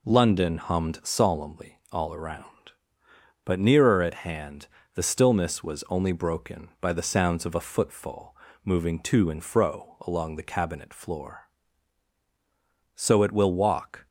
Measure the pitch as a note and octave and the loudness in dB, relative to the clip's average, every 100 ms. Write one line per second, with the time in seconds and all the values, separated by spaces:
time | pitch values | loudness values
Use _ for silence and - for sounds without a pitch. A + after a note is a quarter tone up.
0 | A2 A#2+ A#2 F#2+ F2 E2 - E2+ D#2+ D#2 | 4 4 6 4 0 -2 -2 -2 -2 -6
1 | - - G#2 D#2+ D2+ D#2 - _ _ G2 | -8 2 2 2 -8 -16 -20 _ _ -8
2 | D#2 D#2+ D#2+ D2+ - _ - _ _ _ | -8 -8 -10 -12 -16 _ -20 _ _ _
3 | _ _ _ _ - F#2 G#2 C#3+ C3 F#2+ | _ _ _ _ -4 0 4 6 6 4
4 | F2 - F2 D#2+ D2+ D2 - _ _ - | 0 -4 -8 -8 -10 -16 -20 _ _ -6
5 | - - B2+ G#2+ E2+ - E2+ D2 - F#2 | -4 4 4 4 0 -4 -8 -10 -4 -2
6 | F#2+ E2+ F2 D#2+ - - E2+ _ F2+ E2+ | 0 -2 -2 -4 -8 -16 -16 _ -4 -2
7 | - G2 F2+ E2+ F2+ E2+ - - - - | 0 2 2 0 -2 -6 -4 -2 -2 -6
8 | - C#2+ - _ - _ G2+ F2+ E2+ D#2+ | -14 -14 -18 _ -20 _ -2 0 0 -4
9 | - B2 F2 D#2 - A#2 F2+ - - - | 0 2 2 -2 0 2 2 -2 -16 -14
10 | - F2 D#2+ D#2 - - E2+ D#2 - - | -6 -4 -4 -8 -6 -4 -4 -6 -14 -18
11 | - D#2+ C#2+ - _ _ _ _ _ _ | -10 -10 -10 -18 _ _ _ _ _ _
12 | _ _ _ _ _ _ _ _ _ - | _ _ _ _ _ _ _ _ _ -8
13 | - G#2+ G2+ G#2 G2 F2+ G#2 D2+ - - | 2 4 4 4 2 4 0 0 -6 -20
14 | _ | _